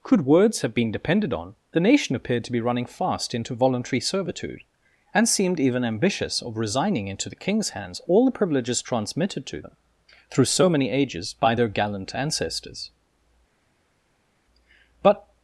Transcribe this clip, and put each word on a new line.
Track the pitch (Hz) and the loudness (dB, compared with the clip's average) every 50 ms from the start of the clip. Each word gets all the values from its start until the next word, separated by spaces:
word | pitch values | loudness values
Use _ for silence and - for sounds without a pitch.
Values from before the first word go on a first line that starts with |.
| _ | _
Could | - 269 202 139 | 4 4 4 6
words | 127 151 175 202 226 214 - | 6 6 6 6 4 2 0
have | - 123 110 | -4 -2 0
been | 123 117 113 | 0 0 0
depended | 101 - - - 135 110 107 - | -2 -4 -2 0 0 0 0 0
on, | 82 80 85 95 - _ _ _ - | -4 -6 -6 -12 -16 _ _ _ 0
the | 165 | 2
nation | 170 214 294 285 - - 131 | 4 6 4 4 4 0 -4
appeared | 113 - - 123 120 113 | -4 -2 -2 -2 -2 -2
to | - | -2
be | 117 117 | -4 -2
running | 113 120 120 123 123 | 0 0 -2 -2 -4
fast | - - - 185 170 104 92 - - - | -6 -6 -4 -2 -2 -2 -4 -4 -6 -6
into | 117 117 - 131 | -6 -6 -6 0
voluntary | 110 131 131 127 123 120 - - 123 | 2 2 2 2 0 -4 -2 -4 -2
servitude, | - - - 196 180 - - - - 78 - - _ _ _ _ _ _ _ _ _ _ - | -2 -2 -4 -2 -4 -4 -8 -8 -10 -10 -12 -14 _ _ _ _ _ _ _ _ _ _ 2
and | 196 233 220 | 2 2 4
seemed | - - 196 180 185 143 | 2 2 2 0 2 2
even | 135 131 120 123 123 | 2 2 2 2 -2
ambitious | 117 110 107 139 202 - - - - - - | -2 0 0 0 0 0 -2 -6 -4 -4 -6
of | - - 110 | -6 -6 -4
resigning | 110 113 107 98 131 160 214 190 120 98 | -4 -4 -2 -2 0 0 0 0 -2 -4
into | 98 98 - - 101 | -6 -8 -8 -8 -10
the | - | -10
king's | _ - 185 202 220 202 - | _ -4 -2 -2 0 -2 -4
hands | - 101 98 90 92 - - | -6 -8 -12 -10 -12 -12 0
all | - 175 220 254 | 4 4 4 4
the | 262 - | 4 2
privileges | - 214 175 147 131 120 127 120 - | 0 -2 0 0 -2 0 0 -4 -4
transmitted | - - 127 113 104 - - 135 170 196 - - 131 | -2 -2 -4 -4 -4 -4 -4 -4 -4 -4 -4 -10 -10
to | - - 76 | -10 -12 -12
them, | - - _ _ _ _ _ _ _ _ - - _ _ | -14 -16 _ _ _ _ _ _ _ _ -20 -20 _ _
through | - - - | 2 2 2
so | - - - 151 185 | 2 4 4 4 4
many | 165 143 135 104 | 4 2 0 0
ages, | 110 139 143 123 - 85 90 - - | 0 0 0 -2 -4 -10 -10 -10 -4
by | _ - 113 117 | _ 2 2 4
their | 113 120 110 | 2 0 0
gallant | 95 110 104 104 104 98 92 - - | 0 -2 -2 -2 -4 -8 -8 -8 -6
ancestors. | 117 135 156 - - 90 80 - - - - - - - - _ _ _ _ _ _ _ _ _ _ _ _ _ _ _ _ _ _ _ _ _ _ _ _ _ _ _ _ _ _ _ _ _ _ _ _ _ _ _ _ _ _ | -6 -4 -4 -2 -4 -4 -4 -6 -8 -10 -12 -14 -16 -16 -16 _ _ _ _ _ _ _ _ _ _ _ _ _ _ _ _ _ _ _ _ _ _ _ _ _ _ _ _ _ _ _ _ _ _ _ _ _ _ _ _ _ _
But | - 196 202 208 - _ _ _ | 4 4 4 4 -4 _ _ _